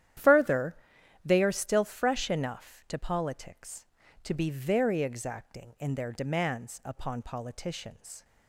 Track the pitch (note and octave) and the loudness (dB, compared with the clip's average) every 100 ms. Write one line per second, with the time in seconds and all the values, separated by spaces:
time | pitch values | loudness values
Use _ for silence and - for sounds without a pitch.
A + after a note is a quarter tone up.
0 | _ - C#4 D4 B3 C3 C#3 - _ _ | _ 4 8 8 6 0 0 -8 _ _
1 | _ - D3+ F#3 G3 F#3+ - G#3+ G#3 - | _ -18 4 4 4 0 2 2 2 0
2 | B3 C4 - E3 B2+ - - - _ D#3 | 0 2 0 -2 -2 -6 -16 -20 _ -6
3 | - F3 D#3 C3 - - - - _ _ | -2 -2 -2 -6 -14 -18 -16 -16 _ _
4 | - - - D3+ D#3+ C#3 C3+ G#3+ B3+ F3 | -20 -18 -6 0 0 -2 0 2 2 2
5 | C#3 A#2 B2 A2+ - - A#2+ - D3 C3+ | -2 -4 -8 -8 -12 -20 -20 -6 -4 -2
6 | B2 A#2+ C3+ D#3+ E3+ A#2+ A#2+ - - - | -4 -4 -2 0 0 -4 -8 -12 -12 -8
7 | C#3+ A#2+ - B2 A#2+ - F3+ - - - | -6 -6 -6 -8 -8 -8 -8 -8 -12 -16
8 | - - _ _ | -18 -18 _ _